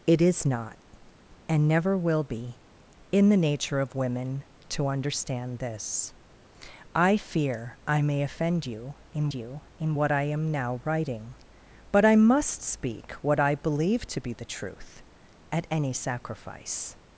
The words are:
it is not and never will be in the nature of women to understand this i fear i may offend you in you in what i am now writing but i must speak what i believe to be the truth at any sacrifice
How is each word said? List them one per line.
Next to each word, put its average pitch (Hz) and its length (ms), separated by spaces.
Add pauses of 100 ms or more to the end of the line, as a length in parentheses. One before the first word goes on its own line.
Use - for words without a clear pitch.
it 160 140
is 175 240
not 117 320 (680)
and 151 200
never 165 300
will 165 260
be 120 340 (540)
in 202 180
the 208 80
nature 147 420
of 135 160
women 131 480 (260)
to 143 180
understand 131 720
this - 540 (840)
i 185 220
fear 127 600 (100)
i 147 140
may 143 220
offend 165 420
you 120 300 (180)
in 147 200
you 127 280 (180)
in 156 160
what 147 180
i 143 120
am 151 280
now 127 340
writing 135 500 (560)
but 202 140
i 220 100
must 233 480
speak - 480 (100)
what 147 180
i 143 160
believe 160 520
to - 140
be 120 120
the 151 120
truth - 580 (480)
at 170 180
any 147 240
sacrifice - 1040 (220)